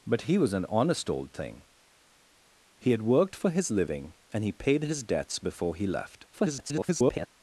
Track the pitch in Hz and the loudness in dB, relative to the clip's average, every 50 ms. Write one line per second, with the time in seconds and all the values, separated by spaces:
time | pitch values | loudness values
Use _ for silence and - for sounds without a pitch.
0 | _ - 120 113 - 123 180 202 156 104 98 95 90 - 107 110 127 170 160 - | _ 0 -2 0 2 2 2 4 4 2 2 -2 -2 0 2 2 4 2 2 0
1 | - - 78 67 67 65 - - 78 60 55 64 - _ _ _ _ _ _ _ | -2 -2 -2 -2 -4 -8 -8 -10 -10 -10 -10 -16 -20 _ _ _ _ _ _ _
2 | _ _ _ _ _ _ _ _ _ _ _ _ _ _ _ _ - 127 117 110 | _ _ _ _ _ _ _ _ _ _ _ _ _ _ _ _ 2 2 2 2
3 | 107 113 123 147 190 190 - - - 196 160 190 180 - 110 98 87 76 76 71 | 4 4 6 4 4 2 0 -2 -2 0 0 0 -2 0 0 0 0 0 -2 -8
4 | 69 80 - _ _ _ - 107 107 104 - _ - 135 139 151 156 147 160 143 | -8 -14 -18 _ _ _ -6 -4 -4 -4 -6 _ 0 2 2 2 0 -2 -4 -6
5 | 120 - 85 76 69 - - - - 90 - - 90 87 82 85 101 98 85 60 | -2 -2 -2 -2 -2 -4 -8 -6 -6 -6 -4 -2 -4 -4 -2 -2 -2 -2 -2 -4
6 | - - - - - _ - - 220 165 139 127 - - 143 156 - - 175 - | -4 -8 -16 -20 -20 _ -2 0 0 0 0 -4 -8 -6 -6 -4 -2 -2 2 4
7 | 175 156 - - - _ _ _ | 4 2 2 0 -8 _ _ _